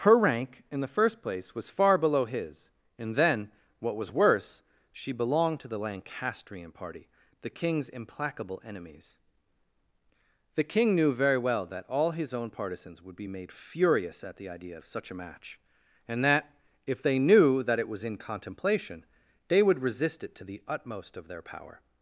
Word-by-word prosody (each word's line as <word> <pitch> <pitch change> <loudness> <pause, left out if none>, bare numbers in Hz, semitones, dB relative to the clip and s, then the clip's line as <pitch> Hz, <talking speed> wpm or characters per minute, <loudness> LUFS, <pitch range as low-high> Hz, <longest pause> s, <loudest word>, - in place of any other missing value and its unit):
Her 220 +3 +9
rank, 130 - 0
in 140 -1 -4
the 135 - -3
first 225 - +1
place, 90 - -7
was 115 -2 -8
far 195 0 +5
below 150 -6 +2
his, 110 - -9 0.3
and 110 -1 -7
then, 140 -10 +3 0.3
what - - -4
was - - -7
worse, - - +3 0.3
she 135 - -8
belonged 145 +6 0
to 135 - -14
the 110 -3 -6
Lancastrian 95 -3 -8
party, - - -13 0.3
the - - -8
king's 160 -5 -2
implacable 120 -4 -8
enemies. 85 -8 -15 1.4
The 155 - +2
king 215 +6 +2
knew 155 -4 +4
very 135 +1 +3
well 120 -6 -1
that 90 0 -10
all 150 +6 +1
his 160 -5 -6
own 120 -2 -5
partisans 90 -4 -10
would 95 -1 -17
be 100 0 -10
made 95 -2 -11
furious - - 0
at - - -13
the 100 - -12
idea 85 -1 -13
of - - -19
such - - -9
a 95 - -11
match, 90 -3 -14 0.5
and 115 +2 -3
that, 145 +1 +4 0.3
if 130 -2 -4
they 135 -3 +2
knew 135 -4 +7
that 115 -1 +1
it - - -3
was 110 0 -9
in 110 -3 -6
contemplation, 105 - -4 0.4
they 195 +4 +6
would 185 -9 +3
resist 150 +6 -2
it - - -12
to - - -12
the 100 +2 -13
utmost - - -8
of - - -14
their - - -12
power. - - -16
125 Hz, 180 wpm, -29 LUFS, 100-155 Hz, 1.4 s, Her